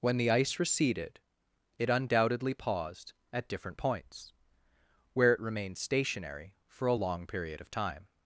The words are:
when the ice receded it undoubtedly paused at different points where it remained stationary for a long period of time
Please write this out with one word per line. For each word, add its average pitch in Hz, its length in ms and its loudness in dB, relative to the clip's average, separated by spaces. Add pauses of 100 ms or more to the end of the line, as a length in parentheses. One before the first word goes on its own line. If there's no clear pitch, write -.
when 123 160 2
the 117 140 4
ice 131 280 2
receded 120 600 0 (580)
it 120 120 0
undoubtedly 123 640 2
paused 90 580 -4 (180)
at 120 160 -4
different - 320 -8
points - 560 -6 (800)
where 123 200 6
it 101 80 2
remained 104 360 -4
stationary 87 800 -4 (140)
for - 180 -6
a 123 80 4
long 90 320 -2
period 82 360 -6
of - 100 -16
time 92 360 -6 (180)